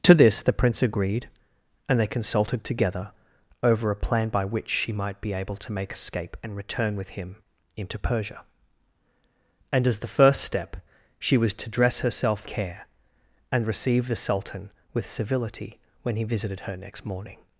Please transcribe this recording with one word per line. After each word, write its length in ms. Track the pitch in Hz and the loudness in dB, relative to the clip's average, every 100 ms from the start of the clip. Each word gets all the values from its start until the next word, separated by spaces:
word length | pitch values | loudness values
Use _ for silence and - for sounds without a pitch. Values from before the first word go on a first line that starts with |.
To 120 | - | 10
this 260 | 170 117 - | 10 10 6
the 120 | - | 0
prince 280 | - 123 - | 2 0 2
agreed, 480 | 120 104 98 110 - _ _ _ _ _ - | 0 0 -2 -2 -8 _ _ _ _ _ -2
and 120 | 123 | 0
they 80 | 107 | 2
consulted 560 | 120 - 107 107 117 | 0 0 0 0 -2
together 480 | - 117 101 90 98 _ _ _ _ _ | -4 0 0 -2 -10 _ _ _ _ _
over 300 | 123 113 110 | 2 2 0
a 40 | |
plan 340 | 101 - 117 110 | -2 0 0 0
by 160 | 104 | -2
which 240 | 98 113 - | -2 -4 -4
she 220 | - - | -4 -4
might 300 | 101 101 95 | -4 -6 -6
be 120 | 107 | -6
able 220 | 95 95 | -4 -6
to 160 | 101 - | -8 -6
make 220 | 101 98 | -6 -6
escape 460 | - - 90 87 - | -4 -4 -4 -8 -12
and 140 | 113 101 | -10 -10
return 380 | - - 110 | -8 -2 -2
with 140 | 101 95 | -2 -8
him 280 | - 90 95 _ _ _ - | -10 -12 -14 _ _ _ -10
into 220 | 95 98 | -8 -4
Persia. 440 | - 117 101 - - _ _ _ _ _ _ _ _ _ _ _ _ | -2 -2 -4 -12 -20 _ _ _ _ _ _ _ _ _ _ _ _
And 160 | 135 127 | 2 2
as 120 | 113 | 0
the 80 | - | -4
first 340 | - 139 139 | 6 6 6
step, 360 | - 95 87 - _ _ _ _ | -2 -4 -6 -12 _ _ _ _
she 180 | - 127 | 2 2
was 160 | 113 | 2
to 140 | - - | -2 -6
dress 300 | 120 123 - | 2 2 2
herself 500 | 127 - 120 107 - | 0 0 0 -2 -6
care, 400 | - 92 87 - _ _ _ _ _ _ | -8 -8 -10 -20 _ _ _ _ _ _
and 140 | 123 113 | -2 0
receive 400 | 107 131 123 123 | 0 2 2 0
the 100 | 117 | -2
Sultan 540 | - 101 - 95 95 _ _ | 0 -2 -2 -12 -12 _ _
with 120 | 120 - | -6 -4
civility 760 | - 110 131 110 - 107 - _ _ | -4 -2 -2 -2 -6 -10 -14 _ _
when 120 | 123 110 | -4 -2
he 80 | |
visited 380 | 110 113 104 95 | -2 -2 -2 -6
her 140 | - 92 | -8 -10
next 280 | 92 - | -10 -10
morning. 340 | 104 92 101 - _ | -8 -8 -8 -18 _